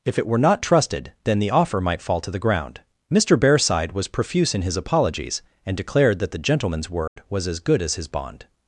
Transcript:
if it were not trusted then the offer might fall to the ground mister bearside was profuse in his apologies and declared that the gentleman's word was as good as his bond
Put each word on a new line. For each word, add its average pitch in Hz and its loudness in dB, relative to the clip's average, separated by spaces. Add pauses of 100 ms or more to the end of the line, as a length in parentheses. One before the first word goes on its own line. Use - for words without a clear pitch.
if 120 -2
it - 0
were 113 0
not 165 2
trusted 82 0 (120)
then 104 2
the 104 0
offer 135 2
might 87 -2
fall 87 -2
to - -10
the 92 -6
ground 87 -2 (320)
mister 202 4
bearside 104 2
was 95 -4
profuse - -2
in 95 -2
his 90 -2
apologies 87 -2 (240)
and 98 -2
declared 107 2
that 95 -2
the 85 -8
gentleman's 87 -2
word 82 -6
was 92 -4
as 82 -4
good 120 0
as 80 -4
his 80 -8
bond 67 -10 (220)